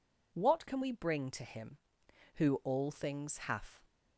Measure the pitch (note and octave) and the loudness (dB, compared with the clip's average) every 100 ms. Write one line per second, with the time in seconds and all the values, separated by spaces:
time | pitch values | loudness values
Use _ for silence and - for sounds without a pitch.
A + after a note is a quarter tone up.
0 | _ _ _ E3+ A3+ E4 - C4+ C4 A#3+ | _ _ _ 2 4 4 0 -4 -4 -2
1 | E3+ D#3 C3 - A#2 A#2 A2+ C#3+ _ _ | -2 -2 -2 -8 -10 -10 -12 -16 _ _
2 | _ _ - - D3 C3+ C3 C3 C#3+ - | _ _ -20 2 4 4 2 0 0 -2
3 | D3+ C#3+ D3 - - A2 - - _ _ | -4 -4 -6 -8 -4 -4 -6 -16 _ _
4 | _ | _